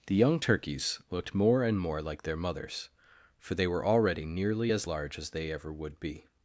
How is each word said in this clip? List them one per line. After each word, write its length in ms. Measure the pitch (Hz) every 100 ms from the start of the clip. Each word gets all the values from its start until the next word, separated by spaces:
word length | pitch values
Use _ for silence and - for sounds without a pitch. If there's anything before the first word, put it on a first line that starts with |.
| -
The 80 |
young 240 | 98 123 160
Turkeys 640 | - 107 - 69 - - _
looked 240 | 90 -
more 280 | 98 104 127
and 160 | 117 101
more 240 | 87 78
like 200 | 78 73
their 160 | 80 80
mothers, 520 | 87 73 69 - - _ _ _ _ _
for 160 | -
they 140 | 87 90
were 180 | 87 98
already 400 | 113 104 80 78
nearly 460 | 85 101 110 117
as 180 | 107
large 320 | 85 76 73 -
as 120 | 78
they 220 | 80 80
ever 200 | 78 78
would 280 | 78 78 73
be. 260 | 80 71 _ _